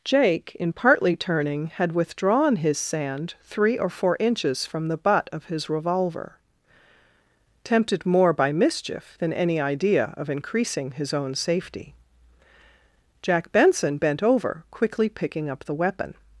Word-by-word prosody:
Jake, 265 - +2
in 170 -1 -2
partly 240 - +5
turning, 150 -3 -2
had 175 +1 -2
withdrawn 200 - +2
his 150 -4 0
sand 150 +1 -4
three 215 +3 +1
or 190 - -1
four 180 0 0
inches 220 - 0
from 160 0 -6
the 160 0 -2
butt 200 +4 +2
of 155 - -10
his 155 -3 -6
revolver. 175 +3 -2 1.3
Tempted 220 -6 +1
more 180 -1 +5
by 140 -2 +2
mischief 180 - -1
than 170 -2 -2
any 170 -3 0
idea 140 +8 +1
of 150 0 -7
increasing 145 - -3
his 145 +1 -5
own 140 -3 -3
safety. 170 - -4 1.3
Jack 170 -2 0
Benson 175 - +4
bent 150 0 0
over, 225 -8 +2
quickly 220 -1 0
picking 155 -6 -6
up 135 +1 -9
the 150 - -5
weapon. 180 +5 -3
170 Hz, 145 wpm, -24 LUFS, 150-200 Hz, 1.3 s, partly